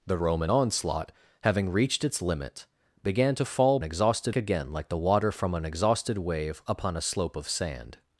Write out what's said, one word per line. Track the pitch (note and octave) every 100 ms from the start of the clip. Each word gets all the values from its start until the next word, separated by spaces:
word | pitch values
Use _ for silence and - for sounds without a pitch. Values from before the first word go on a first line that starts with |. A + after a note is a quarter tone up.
| -
The | F2+
Roman | E2+ E2 D#2+
onslaught | B2+ B2 - E2+ D#2 - _ _ _
having | A2+ G2+ F#2+
reached | F#2 C3 -
its | D3 -
limit, | F2+ D#2+ C2+ - - _ _ _
began | G2+ G2 C3
to | C3+
fall | C3 - C3 C3+
exhausted | D#2+ D#2+ G#2+ A2+ -
again | B2 G2+ F2+ C2+
like | D#2 -
the | E2
water | F2+ G#2 G#2
from | - F#2+
an | E2+
exhausted | D#2+ D#2+ G#2+ A2+ - G2+
wave | E2+ D#2+ D2+ D#2 -
upon | G#2+ G2 D#2+
a |
slope | - G2+ E2+ D#2
of | C#2+
sand. | - E2+ B1+ A1+ - _